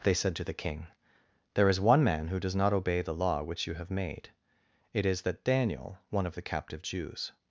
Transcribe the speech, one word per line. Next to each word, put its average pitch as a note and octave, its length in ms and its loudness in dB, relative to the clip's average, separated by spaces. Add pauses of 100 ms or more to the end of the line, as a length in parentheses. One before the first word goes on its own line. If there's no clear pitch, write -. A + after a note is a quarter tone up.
They G2 100 4
said F2+ 240 0
to - 60 -6
the - 100 -6
king: D#2+ 340 -6 (640)
"There G2+ 160 6
is F#2+ 100 2
one A#2+ 240 6
man D#2+ 260 2
who F#2 100 -2
does F#2 160 -2
not G2 180 4
obey F2+ 280 0
the E2+ 120 -4
law E2 300 0
which E2 240 -6
you E2 80 -6
have E2 160 -8
made. F#2+ 380 -6 (640)
It G2+ 120 0
is F#2 160 0
that - 220 -4
Daniel, G2 560 0 (100)
one G2 160 0
of E2+ 100 -6
the F2 60 -6
captive D#2+ 400 -6
Jews. - 500 -8 (200)